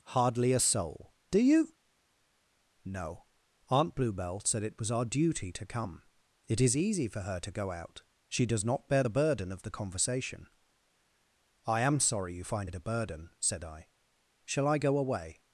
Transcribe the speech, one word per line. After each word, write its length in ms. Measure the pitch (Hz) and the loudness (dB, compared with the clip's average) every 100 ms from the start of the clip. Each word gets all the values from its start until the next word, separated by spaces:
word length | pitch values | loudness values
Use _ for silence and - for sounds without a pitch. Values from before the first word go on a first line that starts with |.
"Hardly 480 | - 127 123 117 123 | 0 2 2 4 4
a 80 | 127 | 4
soul! 540 | - 113 82 - - _ _ | 4 2 -2 -8 -18 _ _
Do 100 | 190 | 4
you?" 360 | 247 311 311 _ _ _ _ _ _ _ _ _ _ _ | 8 6 4 _ _ _ _ _ _ _ _ _ _ _
"No. 420 | 95 95 82 - _ _ _ _ _ | -10 -8 -8 -10 _ _ _ _ _
Aunt 260 | 131 165 | 2 2
Bluebell 460 | - 120 95 90 98 | 0 -2 -2 -4 -2
said 220 | - 117 | -2 -2
it 160 | 107 - | -4 -4
was 120 | 107 | -2
our 140 | 117 | -2
duty 460 | 120 139 165 151 95 | 0 2 0 0 -6
to 120 | - | -10
come. 380 | 101 120 107 80 _ _ _ _ - | -8 -6 -8 -10 _ _ _ _ -4
It 120 | 110 | 2
is 160 | 127 | 4
easy 320 | 135 202 196 113 | 4 0 0 -4
for 140 | 110 | -6
her 180 | 95 90 | -6 -6
to 120 | - | -6
go 200 | 98 98 | -6 -6
out; 320 | 85 - - _ _ _ | -6 -10 -16 _ _ _
she 180 | - | 0
does 200 | 120 113 | 2 2
not 240 | 110 135 _ | 0 -2 _
bear 140 | 135 | 2
the 80 | 127 | 2
burden 420 | 107 156 123 92 | 2 2 2 -2
of 120 | 92 | -8
the 80 | 110 | -10
conversation." 760 | - 101 92 - 127 - 90 90 _ _ _ _ _ _ _ _ _ _ _ - | -8 -6 -2 -2 -2 -4 -10 -16 _ _ _ _ _ _ _ _ _ _ _ -2
"I 140 | 113 | 2
am 180 | 131 147 | 2 2
sorry 340 | - 107 90 | 2 0 -4
you 120 | 87 | -8
find 260 | 90 110 92 | -4 -4 -4
it 80 | |
a 60 | 90 | -6
burden," 500 | 107 117 104 80 82 _ | -4 -4 -4 -8 -14 _
said 240 | - 90 | -2 -2
I. 240 | 82 78 - _ _ _ _ _ | -8 -14 -20 _ _ _ _ _
"Shall 220 | - - 143 | -6 0 2
I 100 | 151 | 2
go 220 | 139 143 | 2 2
away?" 420 | 135 107 82 - _ | 0 -4 -6 -16 _